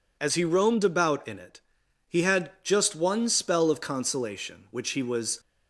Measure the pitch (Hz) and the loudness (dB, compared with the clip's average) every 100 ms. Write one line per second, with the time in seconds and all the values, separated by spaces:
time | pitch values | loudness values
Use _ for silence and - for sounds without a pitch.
0 | _ _ 147 160 175 180 214 233 196 170 | _ _ -2 0 2 4 4 4 2 2
1 | 165 139 - 98 90 - _ _ _ _ | 2 0 -4 -12 -16 -20 _ _ _ _
2 | _ 170 180 190 156 - - 202 196 156 | _ 0 2 2 0 -10 0 2 2 0
3 | 180 214 233 - - 170 165 151 - 135 | 0 0 0 -2 0 2 2 2 -2 -4
4 | 123 139 113 98 - 85 90 120 123 143 | -4 -4 -6 -8 -12 -16 -10 -8 -4 -4
5 | 120 120 110 - _ _ | -2 -2 -4 -8 _ _